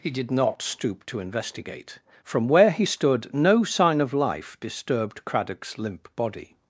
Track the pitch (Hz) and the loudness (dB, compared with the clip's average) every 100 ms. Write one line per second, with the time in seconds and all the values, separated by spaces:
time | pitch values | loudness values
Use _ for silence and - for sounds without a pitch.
0 | 160 127 123 131 120 - - - 123 92 | -6 -6 -2 2 2 0 -10 -4 -4 -4
1 | - 110 92 110 - - - 127 - - | -8 -8 -6 -6 -6 -12 -12 -14 -16 -20
2 | _ _ - 135 117 160 208 165 202 - | _ _ -4 -2 4 6 6 4 -2 2
3 | 147 127 - 139 165 226 208 - 175 151 | 2 2 0 2 4 4 2 2 4 4
4 | 139 139 135 78 - - 147 - - 120 | 0 0 0 -2 -10 -12 -10 -10 -4 -2
5 | 107 - - 117 98 92 - - 110 85 | -2 -8 -4 -4 -2 -8 -12 -8 -8 -8
6 | - - 117 95 - _ | -14 -6 -6 -6 -16 _